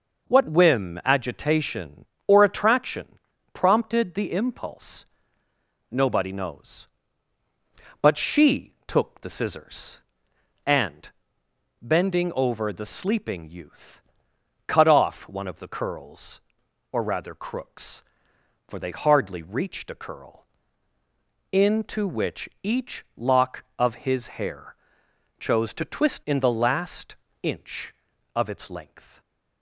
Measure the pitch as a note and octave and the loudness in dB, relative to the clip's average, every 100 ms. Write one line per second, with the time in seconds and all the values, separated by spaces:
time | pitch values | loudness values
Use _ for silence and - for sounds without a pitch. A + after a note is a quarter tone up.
0 | _ _ _ B3+ E3+ D#3+ F3 A#2+ F#2 E2+ | _ _ _ 4 4 6 6 6 -2 -4
1 | - C#3 B2+ - D3 D#3+ - A2 D2+ D2 | 2 2 0 -4 0 0 -2 -8 -10 -14
2 | - _ - G3+ G3+ - G#3+ B3 - - | -20 _ 6 6 6 4 2 2 -2 -10
3 | - _ _ _ _ - F3+ A3 A3+ A#3 | -12 _ _ _ _ 0 4 4 2 -2
4 | G3 F#3 G#3 F3+ B3 - E3+ - - - | -2 -4 -2 -2 -4 -6 -10 -10 -14 -14
5 | - _ _ _ _ _ _ _ _ B2 | -16 _ _ _ _ _ _ _ _ 0
6 | C3+ G#2 F#2 G2 F#2 D2 - - - _ | 2 0 -2 -4 -6 -8 -18 -20 -20 _
7 | _ _ _ _ _ _ _ - - - | _ _ _ _ _ _ _ -20 -20 2
8 | D3 D3+ - - D4+ G#2 - _ - D3+ | 2 4 -2 4 4 4 -4 _ 0 0
9 | - - F#2 - A2+ D#2 - - - - | 0 -8 -12 -4 -4 -4 -12 -12 -12 -16
10 | _ _ _ _ _ _ - C#3+ F#2+ D2 | _ _ _ _ _ _ 0 2 2 -6
11 | - _ _ _ _ _ _ _ A#2 D#3+ | -20 _ _ _ _ _ _ _ 0 2
12 | F#3+ F3 F3 C3 C3 A2 G#2+ F#2+ G#2+ - | 2 -2 -2 0 -2 0 -4 -4 -10 -6
13 | F#3 A3+ - F#2 D#2 E2+ D2+ - - - | -2 -2 -4 -8 -10 -14 -16 -20 -20 -20
14 | _ _ _ _ _ _ - D#3 D#3 D3 | _ _ _ _ _ _ 0 6 8 6
15 | F2 - - F#2+ G2 F2 F#2 - G#2+ E2 | 4 -2 -10 -8 -6 -8 -12 -6 -6 -6
16 | C#2+ D#2+ - - _ _ _ _ _ B2 | -12 -14 -14 -14 _ _ _ _ _ -4
17 | G#2+ F#2 E2+ D#2+ - F#2+ - - - - | -2 -4 -6 -12 -8 -8 -10 -16 -16 -16
18 | _ _ _ _ _ _ _ G2 F2+ - | _ _ _ _ _ _ _ -8 -8 -2
19 | D3+ D3 G2 F2+ E2 A2 F#3+ - - D#2+ | 4 4 2 -8 -6 -6 -6 -10 -12 -12
20 | - C#2+ C2+ - _ _ _ _ _ _ | -12 -12 -16 -20 _ _ _ _ _ _
21 | _ _ _ _ _ F#3+ G3+ A3 G#3 - | _ _ _ _ _ 2 4 2 -2 -4
22 | G3+ A2+ F#2+ - - _ G3+ B3 B3 - | -2 -2 -2 -4 -14 _ -4 -4 -4 -14
23 | _ - B2 C3 B2+ - _ - B2 A#2 | _ -4 2 4 2 -4 _ 0 0 0
24 | C3+ C3 - - G2 D2 C#2+ - _ _ | -2 -2 -4 -6 -6 -8 -18 -20 _ _
25 | _ _ _ _ - A2+ A2+ - - - | _ _ _ _ 0 0 0 -6 -8 0
26 | D4 - - C#3+ B2+ A2+ A#2+ D3 F3 - | -2 0 -2 2 2 2 0 0 -4 -12
27 | - - _ _ E3+ F#2+ - - - _ | -16 -20 _ _ -6 -6 -10 -12 -12 _
28 | _ _ _ A#2 G#2+ G2+ - F2 D#2 - | _ _ _ -4 -4 -6 -10 -12 -12 -20
29 | - - _ _ _ _ | -20 -20 _ _ _ _